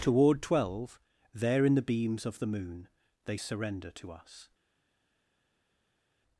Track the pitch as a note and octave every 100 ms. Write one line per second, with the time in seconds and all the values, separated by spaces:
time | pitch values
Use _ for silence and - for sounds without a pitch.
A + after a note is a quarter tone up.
0 | - B2 C#3+ D3 - D#3+ G2+ G2 B2 -
1 | _ _ _ G#2+ A#2 C3 C#3 C3+ B2 A2+
2 | A2+ A2+ A#2+ - A2 G#2 F2+ E2+ F2+ _
3 | _ _ - G#2 - G#2 G#2+ G2 E2+ -
4 | F2+ D#2+ - - - _ _ _ _ _
5 | _ _ _ _ _ _ _ _ _ _
6 | _ _ _